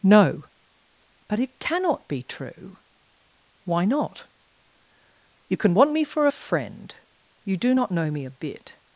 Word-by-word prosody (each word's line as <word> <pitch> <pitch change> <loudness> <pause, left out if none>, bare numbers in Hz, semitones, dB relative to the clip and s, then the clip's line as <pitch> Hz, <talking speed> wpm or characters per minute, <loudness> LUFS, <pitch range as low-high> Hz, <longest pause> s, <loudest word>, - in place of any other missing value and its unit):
"No 205 +1 +7 0.9
but 210 - 0
it 260 +1 -3
cannot 340 -2 -1
be 135 -4 -4
true." - - -12 0.9
"Why 175 -1 0
not?" 280 +8 -1 1.2
"You - - 0
can 205 -5 +3
want 275 +10 +6
me 310 0 +2
for 300 0 +1
a 285 - +6
friend. - - -5 0.5
You 195 -2 -1
do 250 +5 +3
not 255 -5 +2
know 165 -3 0
me 145 -2 -5
a 130 - -10
bit." 130 - -11
215 Hz, 145 wpm, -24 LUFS, 175-290 Hz, 1.2 s, No